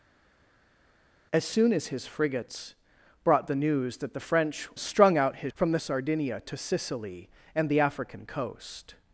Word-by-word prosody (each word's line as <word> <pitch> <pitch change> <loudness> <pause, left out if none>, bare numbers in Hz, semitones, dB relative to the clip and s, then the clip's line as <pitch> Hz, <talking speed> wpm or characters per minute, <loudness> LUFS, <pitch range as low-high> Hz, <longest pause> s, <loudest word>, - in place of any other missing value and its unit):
As 160 0 +3
soon 220 +8 +4
as 160 - -1
his 130 -3 -7
frigates 135 -7 -4 0.5
brought - - +5
the 145 - -2
news 140 -4 0
that - - -8
the 140 - -6
French 160 -2 0
strung 195 -5 +6
out 135 -2 +2
his 135 -4 -7
from 175 -3 +1
the 165 - +2
Sardinia 140 0 -2
to 145 - -8
Sicily 105 - -5 0.3
and 160 -1 +1
the 150 0 +4
African 145 -1 -1
coast. - - -9
150 Hz, 150 wpm, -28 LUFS, 135-160 Hz, 0.5 s, strung